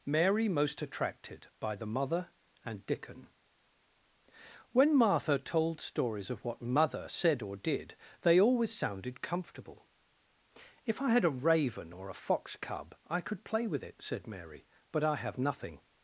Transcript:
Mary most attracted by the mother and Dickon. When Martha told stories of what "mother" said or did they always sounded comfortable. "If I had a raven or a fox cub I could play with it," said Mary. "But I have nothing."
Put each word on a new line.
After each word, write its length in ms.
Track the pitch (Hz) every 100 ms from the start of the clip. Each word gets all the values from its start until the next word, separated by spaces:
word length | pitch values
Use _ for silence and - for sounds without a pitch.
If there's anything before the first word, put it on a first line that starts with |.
Mary 440 | - 151 180 214 226
most 320 | 156 147 -
attracted 640 | 143 - 113 - - 95 - _
by 160 | 110
the 100 | 104
mother 440 | 107 120 135 170 175 _ _ _
and 200 | 120 104
Dickon. 420 | - 143 - 82 131 _ _ _ _ _ _ _ _ _ _ - - - -
When 240 | 233 294
Martha 420 | 285 220 165 - 139
told 420 | - 160 160 160
stories 500 | - - 123 107 98
of 140 | 120
what 180 | 123 -
"mother" 460 | 120 131 156 95 82
said 340 | - 170 139
or 140 | 101
did 400 | 101 160 135 78 - - -
they 180 | 180 175
always 360 | 214 247 233
sounded 460 | - 123 98 110 127
comfortable. 640 | - 180 175 - - - _ _ _ _ _ _ _ - - _
"If 160 | - -
I 100 | 269
had 120 | 233
a 60 | 175
raven 640 | 131 143 165 135 101 82
or 160 | 92 95
a 60 |
fox 420 | - - 180 - -
cub 400 | - 87 80 - _
I 120 | 175
could 240 | - 196
play 240 | - 220 233
with 160 | 147
it," 180 | 90 -
said 240 | - 117 -
Mary. 400 | 98 82 73 _ _ _
"But 120 | 156
I 120 | 156 139
have 220 | 110 107
nothing." 440 | 139 - 87 78 _ _